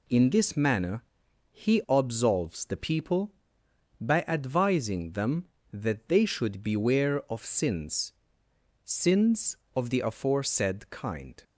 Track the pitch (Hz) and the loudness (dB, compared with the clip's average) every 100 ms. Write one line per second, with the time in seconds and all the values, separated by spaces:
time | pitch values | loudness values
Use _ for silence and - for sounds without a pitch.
0 | _ 123 127 202 214 151 143 110 90 110 | _ 4 6 4 2 0 2 2 -2 -6
1 | _ _ _ _ _ - - 220 - 135 | _ _ _ _ _ -6 0 0 4 2
2 | 131 113 120 95 82 - - 98 - 160 | 2 2 2 2 -2 -8 -8 -6 -2 -2
3 | - 180 208 _ _ _ _ _ _ _ | 0 -2 -2 _ _ _ _ _ _ _
4 | 110 156 165 160 131 160 196 175 113 92 | 0 0 0 -4 0 0 2 2 0 -4
5 | 85 87 110 160 180 _ _ 101 110 107 | -2 -2 -2 -2 -6 _ _ -4 -2 -2
6 | - 180 220 - 113 98 104 104 113 135 | 2 2 2 0 -4 -2 -2 0 2 2
7 | 143 143 - 113 - - 147 87 76 - | 2 -2 -4 -10 -6 -2 -2 -2 -4 -8
8 | - _ _ _ _ _ _ _ - - | -8 _ _ _ _ _ _ _ -10 -2
9 | 175 190 226 226 - - _ 131 120 127 | 2 4 4 2 -2 -10 _ -4 -2 -2
10 | 113 - 139 139 135 - 101 98 - - | -2 -2 0 0 0 0 0 -2 -10 -8
11 | 120 76 67 - _ | -6 -6 -10 -16 _